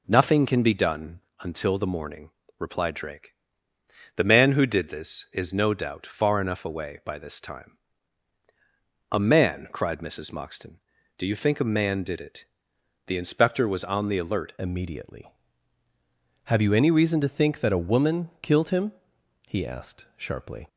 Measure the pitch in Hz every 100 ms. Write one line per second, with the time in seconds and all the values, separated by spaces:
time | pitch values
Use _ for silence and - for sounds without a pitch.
0 | - 143 - 151 135 123 113 101 87 78
1 | 78 85 _ _ 90 85 104 95 98 87
2 | 76 76 76 _ _ _ 82 - 85 76
3 | 76 73 - _ _ _ _ _ _ -
4 | - - 101 113 135 139 131 104 80 78
5 | 80 - - - 85 98 107 104 76 73
6 | - - 104 104 95 90 85 80 73 71
7 | - 73 73 - - 67 - _ _ _
8 | _ _ _ _ _ _ _ _ _ _
9 | _ - 104 156 110 69 - - 87 78
10 | 80 - 76 76 69 - - 82 _ _
11 | _ - 95 104 147 147 120 107 101 98
12 | 92 85 73 - _ _ _ _ _ _
13 | - 92 87 - 120 - 113 92 87 101
14 | 104 98 85 101 78 - 92 90 90 67
15 | - - - _ _ _ _ _ _ _
16 | _ _ _ _ - 113 104 104 151 160
17 | 160 160 143 - 151 147 139 92 87 117
18 | 151 170 165 _ - 147 160 185 208 -
19 | _ _ _ _ _ 101 64 64 - -
20 | - _ - 65 - 55 73